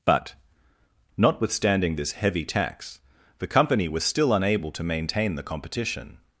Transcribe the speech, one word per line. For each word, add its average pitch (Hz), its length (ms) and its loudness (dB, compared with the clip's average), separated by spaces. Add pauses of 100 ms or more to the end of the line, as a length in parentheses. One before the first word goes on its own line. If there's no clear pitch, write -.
But, - 280 2 (840)
notwithstanding 98 760 2
this 73 180 -6
heavy 90 320 0
tax, - 540 -6 (400)
the 95 80 -6
company 135 400 4
was 78 160 -2
still 147 300 2
unable 92 380 2
to - 120 -8
maintain 85 520 -2
the 71 80 -8
competition. - 760 -8 (240)